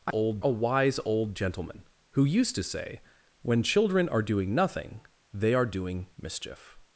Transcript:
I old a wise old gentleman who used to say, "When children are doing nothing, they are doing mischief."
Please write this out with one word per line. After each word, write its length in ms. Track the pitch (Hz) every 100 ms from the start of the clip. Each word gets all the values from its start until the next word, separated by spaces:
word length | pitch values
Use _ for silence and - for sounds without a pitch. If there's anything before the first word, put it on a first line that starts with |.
| -
I 60 |
old 340 | 110 110 107
a 100 | 135
wise 500 | 113 117 135 135 131
old 340 | - 110 110
gentleman 520 | 95 95 90 82 - - _ _
who 120 | -
used 300 | 139 196 254
to 80 | -
say, 380 | - - - 127 - _ _ _
"When 200 | - 117
children 460 | - 202 214 185 175
are 140 | 113
doing 320 | 107 104 95
nothing, 500 | 127 190 - - 110 - _ _
they 200 | 101 110
are 120 | 127 120
doing 420 | 95 90 92 92 -
mischief." 600 | 78 - - - - - -